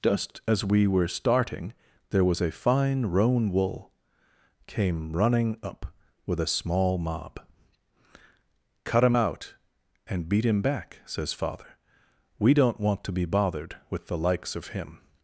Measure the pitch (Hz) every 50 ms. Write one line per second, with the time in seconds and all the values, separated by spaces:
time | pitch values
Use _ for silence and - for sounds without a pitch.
0 | - 110 101 98 - - _ - _ - 110 95 - 98 104 104 104 98 95 92
1 | 90 87 - - _ 123 120 127 117 - - - 85 90 - _ _ _ _ _
2 | _ _ - 98 92 92 87 - 90 80 - - - 127 127 139 139 139 135 135
3 | 123 98 85 117 113 123 127 123 113 101 90 95 95 - - - - _ _ _
4 | _ _ _ _ _ _ _ _ _ _ _ _ _ - - 113 101 92 85 80
5 | 80 80 80 85 101 120 120 117 117 113 110 - - 95 - _ - - - _
6 | _ _ _ _ _ - 90 80 82 - - - - 85 85 95 95 92 92 90
7 | 82 82 80 80 80 - _ - - _ _ _ _ _ _ _ _ _ _ _
8 | _ _ _ - - _ _ _ _ _ _ _ _ _ _ _ _ - - 117
9 | 123 123 120 120 113 87 - - - - - _ _ _ _ _ _ _ _ _
10 | _ - 95 90 82 80 101 107 113 117 107 101 98 135 143 107 - _ - -
11 | _ - - - 78 - - - - 78 - - - - - _ _ _ _ _
12 | _ _ _ _ _ _ _ _ 104 120 143 143 131 120 - - 104 107 101 -
13 | - - 90 92 87 82 90 101 104 92 80 76 78 - - - _ _ - 87
14 | _ - 90 80 82 90 92 85 - - - 87 82 - - 98 82 82 80 -
15 | _ _ _ _